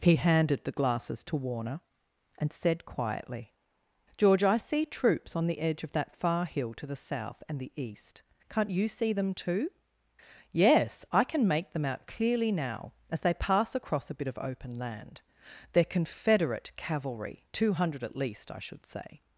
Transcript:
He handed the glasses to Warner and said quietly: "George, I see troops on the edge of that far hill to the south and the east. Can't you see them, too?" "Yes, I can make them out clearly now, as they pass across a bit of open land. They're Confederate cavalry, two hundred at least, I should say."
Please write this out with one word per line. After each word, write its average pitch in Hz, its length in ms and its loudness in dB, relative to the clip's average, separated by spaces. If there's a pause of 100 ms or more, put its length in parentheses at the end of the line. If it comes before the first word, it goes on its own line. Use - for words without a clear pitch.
He 170 140 8
handed 160 480 4
the - 80 -4
glasses 120 540 0
to - 100 -4
Warner 123 460 -4 (580)
and 151 120 0
said 165 340 0
quietly: 117 680 -6 (640)
"George, 190 260 6
I 202 140 4
see 302 260 0
troops - 520 0
on 165 100 0
the 170 140 -2
edge 156 240 0
of 156 80 -10
that - 240 -2
far 170 300 0
hill 123 300 -4
to - 120 -10
the 139 80 -6
south 117 520 -6
and 143 120 -6
the 131 160 -8
east. - 480 -8 (260)
Can't 214 220 0
you 190 180 2
see 226 240 -2
them, 190 240 0
too?" 202 380 -2 (800)
"Yes, 190 580 4
I 196 140 4
can 247 240 2
make 165 240 0
them 151 120 -2
out 131 220 -4
clearly 226 460 0
now, 131 400 -4 (180)
as 160 100 -2
they 175 120 4
pass 196 420 0
across - 340 -2
a 139 60 -6
bit 135 140 -4
of 123 100 -8
open 127 340 -6
land. 117 480 -8 (520)
They're 170 220 4
Confederate 160 800 2
cavalry, 131 760 -6
two 220 220 0
hundred 147 320 -2
at - 100 -10
least, 127 380 -6
I 101 60 -10
should - 280 -14
say." - 340 -12 (180)